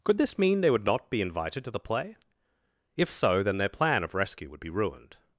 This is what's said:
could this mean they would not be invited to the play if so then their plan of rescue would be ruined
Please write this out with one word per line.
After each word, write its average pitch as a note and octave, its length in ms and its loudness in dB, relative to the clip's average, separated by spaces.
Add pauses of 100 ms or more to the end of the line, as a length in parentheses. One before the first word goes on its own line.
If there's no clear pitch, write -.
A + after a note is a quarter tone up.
could G#3 140 2
this C4 220 0
mean G3 240 4
they E3 80 4
would G#2+ 160 2
not G#2 240 2
be A2+ 100 -2
invited E2+ 460 -4
to B2 40 -8
the G#2+ 100 -6
play D#3 360 -6 (800)
if E3+ 140 0
so G2 340 2
then G2 140 0
their G2 100 0
plan D3 340 0
of D#2+ 120 -6
rescue F#2 360 -4
would D2+ 100 -16
be E2 100 -10
ruined D#2+ 480 -4 (200)